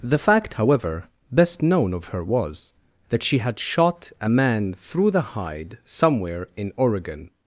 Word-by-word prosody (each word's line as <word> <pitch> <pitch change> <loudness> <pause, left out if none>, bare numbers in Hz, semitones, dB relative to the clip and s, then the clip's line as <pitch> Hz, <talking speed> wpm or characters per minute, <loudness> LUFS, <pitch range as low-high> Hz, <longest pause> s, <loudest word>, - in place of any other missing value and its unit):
The 125 +5 +2
fact, 210 +8 +3
however, 90 - +1 0.3
best 170 0 +4
known 160 - +3
of 90 -1 -7
her 90 -3 -7
was, 105 -6 -2 0.4
that 115 - -1
she 140 - +3
had 120 -3 -3
shot 170 +1 +1
a 105 - -2
man 115 -6 +2
through 180 - 0
the 185 -3 +3
hide 80 -1 -9
somewhere 90 - 0
in 100 -2 -7
Oregon. 115 -9 -2
115 Hz, 160 wpm, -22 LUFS, -, 0.4 s, best